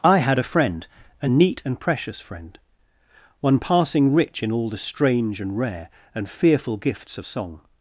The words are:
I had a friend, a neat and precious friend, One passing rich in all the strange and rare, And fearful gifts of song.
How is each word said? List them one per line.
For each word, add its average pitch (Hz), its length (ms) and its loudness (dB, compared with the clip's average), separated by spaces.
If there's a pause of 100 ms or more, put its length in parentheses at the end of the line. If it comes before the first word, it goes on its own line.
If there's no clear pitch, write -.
I 185 140 6
had 135 220 2
a 127 40 0
friend, 101 440 0 (340)
a 143 80 -2
neat 151 380 2
and 127 120 -6
precious 123 440 -6
friend, 82 360 -16 (840)
One 135 160 4
passing 147 560 2
rich - 280 0
in 110 80 -2
all 113 200 -2
the 104 80 -8
strange 117 640 -2
and 98 160 -6
rare, 92 320 -6 (240)
And 104 160 -6
fearful 135 480 2
gifts - 400 -6
of 95 100 -12
song. 85 360 -10 (200)